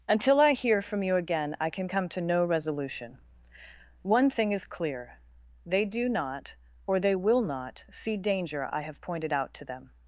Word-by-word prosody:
Until 265 +7 +5
I 295 0 +8
hear 235 -5 +2
from 205 0 -4
you 185 -1 +1
again 160 -4 -1
I 160 +1 0
can 185 +2 -5
come 185 -1 -1
to 180 - -4
no 175 0 +2
resolution. 145 -7 -3 0.8
One 235 +8 +5
thing 225 -6 0
is 200 -2 -1
clear, 135 - -7 0.5
they 200 +3 +2
do 235 +4 -2
not, 140 - -4 0.3
or 190 - +2
they 200 +1 +3
will 215 +7 +3
not, 130 - -6
see 220 -1 0
danger 180 -8 -2
I 150 - -2
have 150 0 -11
pointed 160 -3 -4
out 140 -1 -1
to - - -10
them. 130 - -12
185 Hz, 185 wpm, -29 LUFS, 150-210 Hz, 0.8 s, I